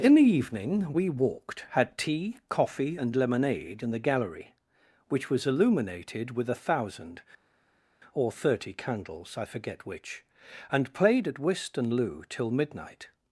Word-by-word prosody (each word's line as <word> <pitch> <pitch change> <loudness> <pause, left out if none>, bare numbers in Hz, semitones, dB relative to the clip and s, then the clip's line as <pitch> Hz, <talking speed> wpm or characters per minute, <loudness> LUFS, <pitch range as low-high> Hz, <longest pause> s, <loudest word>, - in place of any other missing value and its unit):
In 270 +5 +11
the 290 -6 +10
evening 150 - -1
we 175 +3 +2
walked, 130 -5 -2
had - - +2
tea, 180 +10 -2
coffee, 145 +5 0
and 125 -6 -3
lemonade 130 -3 +1
in 120 - -3
the 115 0 -4
Gallery, 125 - -1 0.6
which 135 -1 -2
was 130 +1 +1
illuminated 120 - +1
with 125 0 -1
a 125 - -4
thousand, 85 -6 -3 0.9
or - - +1
thirty - - -1
candles, - - -8
I - - -4
forget - - -9
which, - - -11 0.5
and 135 -1 +1
played 220 +7 +5
at 140 0 -4
whist 180 +5 -1
and 120 -4 0
loo 120 -1 -1
till 120 -3 -3
midnight. 145 +3 -4
130 Hz, 150 wpm, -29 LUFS, 120-165 Hz, 0.9 s, In